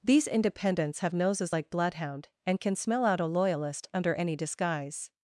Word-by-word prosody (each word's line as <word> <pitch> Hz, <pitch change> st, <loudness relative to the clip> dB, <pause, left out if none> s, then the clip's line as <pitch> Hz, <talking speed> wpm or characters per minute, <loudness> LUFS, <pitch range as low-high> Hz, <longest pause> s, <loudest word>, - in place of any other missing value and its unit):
These 285 Hz, +4 st, +6 dB
Independents 190 Hz, -8 st, +1 dB
have 175 Hz, -2 st, -1 dB
noses 185 Hz, 0 st, +1 dB
like 160 Hz, -3 st, -2 dB
bloodhound, 165 Hz, -5 st, -2 dB, 0.2 s
and 185 Hz, +1 st, +1 dB
can 200 Hz, -2 st, 0 dB
smell 235 Hz, +5 st, +1 dB
out 190 Hz, -5 st, +4 dB
a 165 Hz, -, +1 dB
loyalist 160 Hz, -4 st, 0 dB
under 180 Hz, -3 st, +1 dB
any 170 Hz, -2 st, -1 dB
disguise." 155 Hz, -2 st, -3 dB
175 Hz, 170 wpm, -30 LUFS, 160-195 Hz, 0.2 s, These